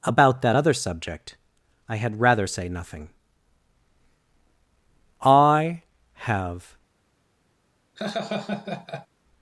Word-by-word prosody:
About 130 -3 +4
that 120 +1 +3
other 150 +2 +4
subject 90 -9 -8 0.5
I 115 - -5
had 110 0 -5
rather 120 -5 +4
say 90 -1 -6
nothing. 85 -3 -12 2.1
I 150 +5 +5 0.3
have 90 -2 -6
115 Hz, 70 wpm, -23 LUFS, 90-140 Hz, 2.1 s, I